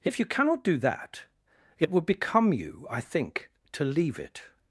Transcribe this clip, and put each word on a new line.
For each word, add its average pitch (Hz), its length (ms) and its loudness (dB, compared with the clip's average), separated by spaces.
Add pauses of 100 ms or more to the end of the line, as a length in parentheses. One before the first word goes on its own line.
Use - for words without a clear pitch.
If - 160 -2
you 233 60 2
cannot 294 380 2
do 170 140 2
that, - 460 -4 (540)
it 165 140 2
would 180 140 2
become 214 480 2
you, 85 360 -6
I - 120 -4
think, - 500 -6 (220)
to - 100 -4
leave 143 360 -2
it." - 320 -14 (200)